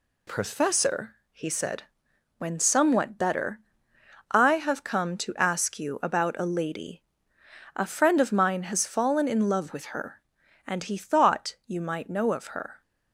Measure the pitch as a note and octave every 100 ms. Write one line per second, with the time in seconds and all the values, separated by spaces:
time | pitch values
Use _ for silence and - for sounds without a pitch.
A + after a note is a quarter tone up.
0 | _ _ - - G2+ - E4+ - - -
1 | A3 _ _ _ D#3+ - - - - _
2 | _ _ _ _ E3+ E3 - C4 D4+ A3+
3 | - - F3+ - - G#3+ _ _ _ _
4 | _ - _ G#3+ B3+ D#4+ D4 C#4 - G3+
5 | F3 F3 - - F3+ E3+ - - D3+ C#3+
6 | E3+ F3 E3+ - F3 F3 D#3 D#3+ D#3+ F3
7 | _ _ _ _ - - - - F#3+ -
8 | D#4 F4 B3+ G3+ F#3 F#3 F3+ G3+ - -
9 | B3 D4 D4 A3+ G#3 F#3+ D#3 C#3+ - -
10 | - - _ _ _ _ - F#3+ - G3
11 | - D#4 A3+ - - - - F3+ E3 E3
12 | - F#3 A3+ D3+ - - - - _ _
13 | _